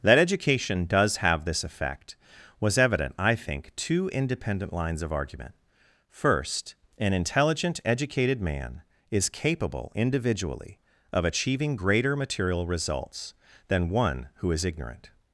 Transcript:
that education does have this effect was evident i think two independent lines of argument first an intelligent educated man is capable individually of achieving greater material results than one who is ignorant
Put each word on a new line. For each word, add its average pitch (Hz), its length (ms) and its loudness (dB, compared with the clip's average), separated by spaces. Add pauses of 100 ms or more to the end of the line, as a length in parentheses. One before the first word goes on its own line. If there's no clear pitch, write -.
that 110 140 8
education 143 680 2
does 101 320 4
have 82 280 2
this 82 180 -2
effect - 520 -8 (440)
was 107 180 2
evident 104 400 2
i 107 180 2
think 71 400 -8
two 180 340 -2
independent 117 640 -4
lines 82 300 -2
of 80 100 -4
argument 71 420 -6 (560)
first - 680 -2 (220)
an 101 160 2
intelligent 151 720 0
educated 127 580 0
man 69 420 -6 (260)
is 101 200 0
capable 90 640 -4
individually 110 840 -2 (340)
of 87 120 2
achieving 131 520 0
greater 110 420 2
material 90 500 -2
results - 680 -4 (360)
than 87 200 2
one 82 480 0
who 90 140 -2
is 80 140 0
ignorant 73 460 -8 (220)